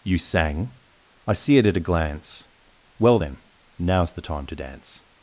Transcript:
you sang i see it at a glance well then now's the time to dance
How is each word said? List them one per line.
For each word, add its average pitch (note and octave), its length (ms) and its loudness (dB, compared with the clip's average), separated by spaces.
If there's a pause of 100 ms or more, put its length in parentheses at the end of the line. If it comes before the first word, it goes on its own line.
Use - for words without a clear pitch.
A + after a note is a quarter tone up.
you F#2 140 0
sang E2 540 -2 (560)
i A2 60 0
see C#3+ 240 4
it A2 100 6
at F#2+ 100 2
a - 20 0
glance D#2+ 720 -4 (480)
well A#2 220 4
then D2 220 -4 (380)
now's F2 360 0
the - 80 -14
time C#2+ 260 -8
to D2+ 80 -12
dance C2+ 480 -14 (200)